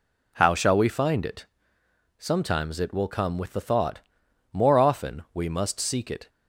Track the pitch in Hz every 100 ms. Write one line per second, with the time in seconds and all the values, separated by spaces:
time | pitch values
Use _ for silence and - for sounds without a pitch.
0 | _ _ _ - 82 85 101 95 113 -
1 | 143 139 82 - - _ _ _ _ _
2 | _ _ - 175 - 80 78 80 90 92
3 | 98 - 92 87 90 98 - 120 78 53
4 | _ _ _ _ _ 95 123 135 139 139
5 | 69 73 - 87 85 82 101 - - 127
6 | 117 - - _